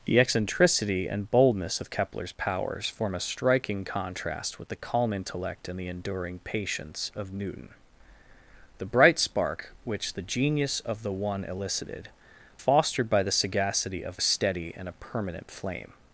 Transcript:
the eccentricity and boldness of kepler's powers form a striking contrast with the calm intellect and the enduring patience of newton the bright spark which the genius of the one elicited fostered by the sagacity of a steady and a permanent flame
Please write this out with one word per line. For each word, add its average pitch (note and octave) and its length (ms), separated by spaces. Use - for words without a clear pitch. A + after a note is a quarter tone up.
the A2+ 140
eccentricity G#2 880
and G2+ 220
boldness A#2+ 500
of - 120
kepler's F#2+ 440
powers F#2+ 640
form G#2 160
a F2+ 60
striking B2+ 680
contrast - 720
with - 120
the A2 60
calm A#2+ 380
intellect F2+ 540
and F2+ 120
the F2+ 100
enduring F2+ 540
patience - 720
of G2 180
newton F#2+ 360
the F#2+ 60
bright C3 340
spark - 500
which G#2+ 300
the G2 100
genius C#3+ 600
of A2 180
the G#2 100
one G2 340
elicited - 600
fostered C3+ 540
by G2+ 120
the F#2+ 100
sagacity G2 720
of F2+ 140
a - 60
steady F2+ 560
and F#2 120
a F2 40
permanent - 580
flame E2 440